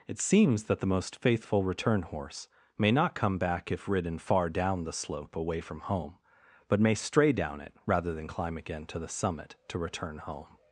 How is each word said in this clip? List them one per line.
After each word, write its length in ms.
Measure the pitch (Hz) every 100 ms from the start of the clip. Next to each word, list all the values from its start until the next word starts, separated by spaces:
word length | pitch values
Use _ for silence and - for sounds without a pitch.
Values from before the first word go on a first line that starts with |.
| -
It 120 | 135
seems 440 | - 196 196 107
that 160 | - 98
the 80 | 98
most 340 | 92 - -
faithful 420 | 127 113 - 101
return 380 | 95 90 - 104
horse 440 | 87 78 69 - - _ _ -
may 140 | 107
not 240 | 127 170
come 220 | - 107 95
back 340 | 90 87 -
if 160 | 85 -
ridden 300 | 95 85 82
far 320 | - 98 85
down 340 | 82 92 92
the 100 | 80
slope 420 | - - 73 73
away 260 | 82 82 82
from 200 | - 78
home, 360 | - 98 76 - _ _ _ _ _
but 120 | 104
may 140 | 110
stray 380 | 107 - 156 151
down 280 | 110 78 73
it 140 | 78 _ -
rather 280 | 90 85
than 140 | 80 78
climb 320 | - 85 80
again 280 | - 80 78
to 140 | 85
the 80 | 80
summit 480 | - 101 78 - - -
to 100 | 90
return 400 | 82 - 85 76
home. 400 | - 73 - _ _